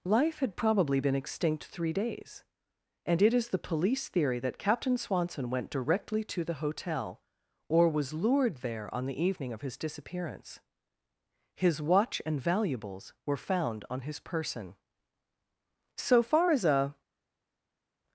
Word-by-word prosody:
"Life 255 - +2
had 255 -10 -1
probably 190 -12 +3
been 135 0 +1
extinct 155 +3 -1
three 165 -3 -3
days, 215 +7 -4 0.6
and 170 +1 +2
it 220 +4 +7
is 235 -1 +1
the 185 - -2
police 190 - 0
theory 140 -9 +1
that 130 0 -3
Captain 245 +4 +2
Swanson 175 - -2
went 130 -1 -2
directly 180 - 0
to 180 -5 -3
the 170 0 -3
hotel 150 0 -4 0.5
or 170 +2 +6
was 150 -3 -1
lured 230 - +2
there 115 -4 -6
on 125 +1 -3
the 135 +3 -4
evening 170 -9 -1
of 110 - -10
his 135 -2 -6
disappearance. 155 +3 -7 0.9
"His 170 -5 +1
watch 190 +8 +4
and 155 -3 -1
valuables 130 - -2
were 145 -1 +1
found 145 - -2
on 130 +1 -3
his 150 +4 -7
person. 115 - -5 1.2
"So 240 -1 +5
far 320 +9 +4
as 280 - +3
a 140 -2 +3
165 Hz, 145 wpm, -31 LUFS, 135-200 Hz, 1.2 s, it